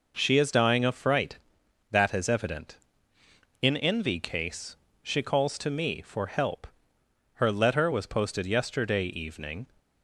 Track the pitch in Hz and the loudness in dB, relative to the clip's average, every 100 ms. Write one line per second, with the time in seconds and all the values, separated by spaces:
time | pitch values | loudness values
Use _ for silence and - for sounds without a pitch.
0 | _ - - 135 147 123 117 120 127 - | _ -4 2 4 4 4 4 4 2 0
1 | 131 135 87 - _ _ _ _ _ 101 | 0 2 0 -10 _ _ _ _ _ 4
2 | 101 95 90 117 90 76 80 - _ _ | 4 2 0 0 -2 -8 -12 -20 _ _
3 | _ _ _ _ _ _ 131 147 151 226 | _ _ _ _ _ _ 0 2 0 0
4 | 185 85 - 85 82 - - - _ _ | -2 -4 -4 -6 -6 -8 -14 -18 _ _
5 | - 151 131 143 139 - 151 143 160 82 | -4 -4 0 0 0 -2 -6 -4 -4 -6
6 | - 110 98 - 127 - - _ _ _ | -8 -6 -4 -2 -2 -4 -16 _ _ _
7 | _ _ _ - 117 101 113 127 165 123 | _ _ _ 0 0 4 2 4 0 -2
8 | - 113 104 - 92 113 - - 110 104 | -2 -2 -2 -4 -2 -2 -2 -6 -2 -2
9 | 90 82 80 78 76 80 127 _ _ _ | -2 -6 -10 -10 -10 -10 -12 _ _ _